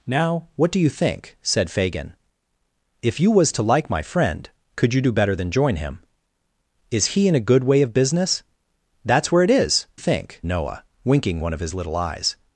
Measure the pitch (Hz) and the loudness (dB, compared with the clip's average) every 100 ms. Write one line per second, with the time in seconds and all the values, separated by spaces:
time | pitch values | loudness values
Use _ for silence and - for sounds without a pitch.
0 | - 135 165 170 - - 170 190 156 - | -2 -2 0 -2 -6 -2 0 2 0 2
1 | 156 - - _ - - 87 - 92 87 | -2 -2 -12 _ -4 -2 0 0 -2 -2
2 | - - _ _ _ _ _ _ _ _ | -10 -16 _ _ _ _ _ _ _ _
3 | 117 - 190 214 151 - 107 139 - 82 | -4 0 2 4 2 0 0 0 0 -6
4 | 76 175 123 73 - _ _ - 123 131 | -2 -2 -2 -2 -12 _ _ -2 0 2
5 | 131 104 101 92 90 127 143 80 76 67 | 0 2 0 0 -2 0 0 -2 -6 -10
6 | _ _ _ _ _ _ _ _ _ 113 | _ _ _ _ _ _ _ _ _ -2
7 | - 196 196 147 104 131 127 139 131 117 | 0 2 2 2 4 2 4 2 2 2
8 | 131 165 185 - _ _ _ _ _ _ | 0 0 -2 -4 _ _ _ _ _ _
9 | - 131 - 175 180 262 87 - - - | 0 0 2 2 4 2 2 -2 -4 -8
10 | - 107 - - 85 90 71 - _ _ | -2 -2 -4 -10 -4 -2 -4 -8 _ _
11 | 123 143 104 82 82 78 85 92 85 85 | 0 2 0 -2 -4 -4 -6 -6 -4 -4
12 | 87 - 90 - _ | -4 -4 -8 -8 _